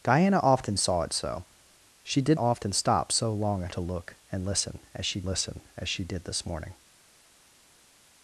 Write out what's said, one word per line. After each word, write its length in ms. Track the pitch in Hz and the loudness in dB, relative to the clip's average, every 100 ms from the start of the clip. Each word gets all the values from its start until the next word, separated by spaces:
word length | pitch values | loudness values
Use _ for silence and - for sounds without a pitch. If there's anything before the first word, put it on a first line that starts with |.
Diana 360 | - 135 190 190 | 6 6 6 6
often 360 | 135 127 - 98 | 6 4 2 0
saw 260 | - 90 | 2 2
it 100 | 80 | 0
so; 320 | - 71 58 - - - - _ _ | -4 -4 -6 -10 -20 -20 -20 _ _
she 180 | - 143 | -2 0
did 180 | 135 156 | 2 2
often 360 | 117 120 101 | 2 0 0
stop 380 | 95 - 98 - | 0 2 2 2
so 200 | - 113 | 0 0
long 320 | 104 107 101 | 0 0 0
at 80 | 90 | -2
to 100 | - | -4
look 360 | 87 87 - - _ | -4 -6 -8 -20 _
and 140 | 98 | -4
listen 360 | 92 98 - - - | -2 -2 -4 -10 -14
as 120 | - - | -8 -4
she 160 | 107 | -4
listen 380 | 92 90 - - - - | -2 -2 -4 -8 -14 -10
as 120 | 92 | -6
she 160 | - | -6
did 200 | 90 92 | -6 -6
this 220 | - - 87 | -6 -6 -6
morning. 300 | 87 92 90 - - _ _ - _ - _ _ - _ _ _ _ | -8 -8 -16 -20 -20 _ _ -20 _ -20 _ _ -20 _ _ _ _